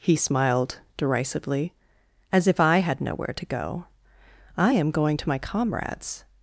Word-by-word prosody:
He 170 Hz, -3 st, +5 dB
smiled 130 Hz, -4 st, +1 dB, 0.2 s
derisively. 140 Hz, +4 st, -1 dB, 0.6 s
»As 190 Hz, 0 st, +4 dB
if 185 Hz, -, +4 dB
I 165 Hz, +2 st, +7 dB
had 175 Hz, -3 st, -1 dB
nowhere -, -, -4 dB
to -, -, -7 dB
go! -, -, -6 dB, 0.7 s
I -, -, +5 dB
am 160 Hz, -, +3 dB
going 150 Hz, -1 st, +1 dB
to 155 Hz, -, -8 dB
my 140 Hz, -3 st, 0 dB
comrades. 215 Hz, -, -4 dB
150 Hz, 150 wpm, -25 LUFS, 135-175 Hz, 0.7 s, I